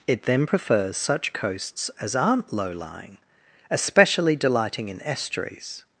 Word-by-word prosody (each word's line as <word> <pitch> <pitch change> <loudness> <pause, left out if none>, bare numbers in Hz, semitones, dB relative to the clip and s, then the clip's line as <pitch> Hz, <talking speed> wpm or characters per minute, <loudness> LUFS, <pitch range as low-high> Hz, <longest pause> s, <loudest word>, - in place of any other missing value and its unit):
It 120 - 0
then 130 +4 +2
prefers 100 - 0
such - - -1
coasts 95 0 -5
as - - -4
aren't 250 -1 +1
low 100 -4 -4
lying, 85 -2 -13 0.5
especially 175 -5 +5
delighting 115 -5 -1
in 95 -2 -11
estuaries. - - -6
115 Hz, 130 wpm, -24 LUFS, 95-155 Hz, 0.5 s, especially